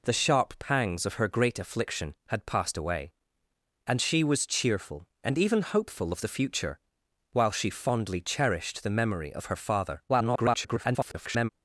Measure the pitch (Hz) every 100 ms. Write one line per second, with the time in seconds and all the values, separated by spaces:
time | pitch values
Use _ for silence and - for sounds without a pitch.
0 | - 113 - 139 - - - 139 110 87
1 | 101 - 107 117 120 110 90 113 - -
2 | 78 - - 110 - 104 90 - 78 85
3 | 71 _ _ _ _ _ _ _ - 123
4 | - 165 151 143 - - 127 101 - 73
5 | - _ 113 139 202 220 175 208 - -
6 | 85 87 107 - 135 - 78 69 _ _
7 | _ _ _ 123 113 - 104 - - 120
8 | 98 90 - - 135 85 - - 110 107
9 | 113 92 76 - - 95 - 104 90 71
10 | _ 131 117 123 117 120 - 117 - 123
11 | - - - 120 117 _